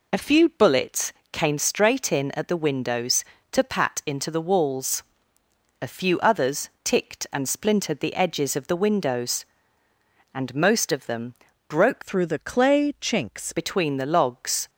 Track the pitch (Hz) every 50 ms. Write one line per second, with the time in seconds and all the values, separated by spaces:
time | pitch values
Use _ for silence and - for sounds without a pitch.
0 | _ _ - 196 - - 285 311 339 320 _ _ 214 180 131 127 - - - -
1 | - - - _ _ _ - - 165 151 147 143 - - - - 208 220 269 262
2 | - - 170 139 135 139 - - 156 - 180 170 151 151 139 131 123 123 120 120
3 | 120 127 - - - - - _ _ _ - - 262 _ - 190 147 - - -
4 | _ 151 139 139 - 170 156 165 165 170 196 185 156 139 135 131 131 - - -
5 | - _ _ _ _ _ _ _ _ _ _ _ _ _ _ _ 135 - - -
6 | 185 185 175 - - 214 220 170 135 127 143 - - - _ _ _ - - 165
7 | - _ - _ - - - 139 135 - - - - 214 214 202 - - 151 -
8 | - 151 - - 185 175 - - 143 135 - 147 131 - 180 170 202 208 214 196
9 | 160 139 123 123 123 123 - - - _ _ _ _ _ _ _ _ _ _ _
10 | _ _ _ _ _ _ - 135 131 120 120 143 170 196 233 214 - - 160 131
11 | - - 117 117 117 123 120 _ - _ _ _ _ _ 151 156 196 254 277 _
12 | - - - 185 180 160 165 139 _ - - 247 247 277 285 294 294 285 - _
13 | - - - 196 127 95 _ - - - - 170 - - - 202 170 147 139 135
14 | 131 143 165 175 147 127 123 _ - - - - - _ _